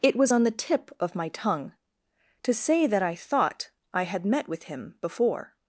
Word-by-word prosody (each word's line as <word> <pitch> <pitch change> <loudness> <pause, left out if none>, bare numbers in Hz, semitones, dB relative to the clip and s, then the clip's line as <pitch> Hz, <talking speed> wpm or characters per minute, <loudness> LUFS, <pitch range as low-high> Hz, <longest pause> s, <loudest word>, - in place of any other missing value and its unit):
It 270 - +6
was 265 0 +5
on 240 -1 +6
the 230 - +4
tip 275 +7 -2
of 175 +1 -2
my 165 -3 -3
tongue - - -3 0.7
to 245 - +2
say 310 +6 +3
that 200 -5 +2
I 170 -2 0
thought 275 +10 0 0.2
I 180 0 +1
had 185 +1 -4
met 265 +8 +1
with 165 0 -7
him 145 -4 -11
before. 235 +8 -1
220 Hz, 200 wpm, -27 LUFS, 175-265 Hz, 0.7 s, It